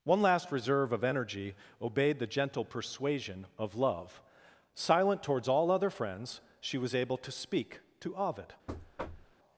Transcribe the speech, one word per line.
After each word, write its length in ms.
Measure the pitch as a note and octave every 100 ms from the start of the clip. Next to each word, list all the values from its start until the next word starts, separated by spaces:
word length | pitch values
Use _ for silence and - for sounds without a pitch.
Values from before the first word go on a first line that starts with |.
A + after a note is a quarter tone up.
One 200 | C#3+ F#3+
last 280 | G3+ F3 -
reserve 420 | C#3 A#2 C#3 C3+
of 100 | A#2
energy 500 | B2 C3+ A2 G2+ G2 F#2+ - _
obeyed 380 | A#2 A2 C#3+ C#3+
the 100 | A2+
gentle 380 | C#3 C#3 B2+
persuasion 800 | A2 B2 - - C#3 C#3+ A2 F#2 G2 -
of 180 | G#2+
love. 460 | G#2 C3 F2 F2+ - - - - - _
Silent 480 | - - E3+ G3 G3
towards 260 | - C3+ A#2+
all 220 | C3+ E3+
other 220 | F#3 F#3+
friends, 520 | - A2 F#2 B2 - _ _
she 160 | - C3+
was 180 | B2
able 220 | B2+ A#2+ B2+
to 140 | -
speak 500 | - - F#3 A2 - _ _
to 140 | -
Ovid. 380 | F#3 G3 G2+ F#2 - - E2 - - - - - _ _